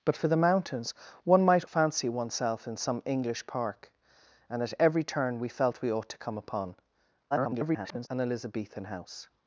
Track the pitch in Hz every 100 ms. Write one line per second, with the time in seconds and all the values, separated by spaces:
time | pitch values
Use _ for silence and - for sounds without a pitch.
0 | - - 156 160 170 190 - 127 117 -
1 | - - - 185 185 180 - 165 156 -
2 | 127 120 117 - 120 113 120 110 - 120
3 | - 135 120 117 - 127 113 - - _
4 | _ _ - _ _ 120 120 - 160 160
5 | 151 151 127 120 120 - 127 - 123 110
6 | 110 - - 104 - 107 92 90 _ _
7 | _ _ _ - 131 120 156 156 95 120
8 | 120 127 123 120 113 110 107 - 98 95
9 | 85 - - _